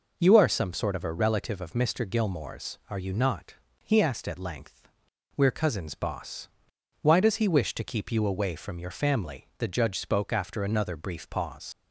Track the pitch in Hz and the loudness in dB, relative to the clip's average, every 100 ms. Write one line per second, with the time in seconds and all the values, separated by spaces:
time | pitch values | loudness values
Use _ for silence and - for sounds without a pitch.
0 | _ _ 175 214 135 - 95 - 107 92 | _ _ 8 8 6 2 -2 0 -2 0
1 | 87 85 110 107 - 92 85 117 123 - | -2 0 0 0 -2 -6 -4 -2 -2 -2
2 | 101 113 107 85 71 - - - _ 98 | -2 0 0 -2 -8 -10 -12 -14 _ -6
3 | 95 98 131 90 - - _ _ _ 220 | -4 0 0 -2 -10 -20 _ _ _ 2
4 | 160 120 - 80 90 76 - _ _ _ | 2 -2 -6 -6 -8 -8 -14 _ _ _
5 | _ _ _ - 139 - 156 110 80 - | _ _ _ 2 2 4 0 0 -6 -4
6 | - - - - - _ _ _ _ _ | -4 -4 -12 -14 -16 _ _ _ _ _
7 | 147 170 220 - 214 156 104 - - 113 | 4 6 4 2 4 4 2 -4 -4 -4
8 | - 110 107 95 98 82 - 87 87 - | 0 0 2 0 -2 -4 -8 -6 -8 -2
9 | 143 131 82 67 _ _ 107 123 113 - | 0 0 -2 -10 _ _ -4 0 0 -2
10 | - 104 101 110 92 110 98 107 98 82 | -2 -2 0 -4 -2 -4 0 0 -2 -4
11 | 95 82 - 98 82 73 - - _ | -6 -8 -4 -4 -4 -8 -16 -18 _